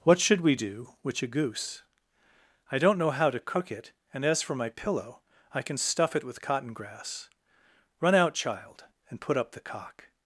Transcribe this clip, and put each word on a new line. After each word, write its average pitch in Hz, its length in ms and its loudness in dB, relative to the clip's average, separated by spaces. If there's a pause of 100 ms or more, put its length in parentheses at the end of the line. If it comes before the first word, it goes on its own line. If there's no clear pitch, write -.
What 175 160 8
should 196 220 4
we 156 140 6
do 110 480 -4
which 135 220 -4
a 127 40 -4
goose? 127 560 -4 (880)
I 135 60 -2
don't 180 220 4
know 160 100 2
how 143 220 2
to 123 80 -6
cook - 320 -4
it; 110 220 -12 (200)
and 139 140 -2
as 156 160 2
for 151 120 -6
my 120 140 -2
pillow, 120 520 -6 (340)
I 127 80 -4
can 139 160 -6
stuff - 360 0
it 151 80 0
with 127 200 -12
cotton 135 320 -4
grass. 104 560 -14 (680)
Run 175 140 4
out, 175 220 6
child, - 500 -6 (240)
and - 140 -10
put 135 160 0
up - 140 -4
the - 80 -16
cock." - 480 -14 (160)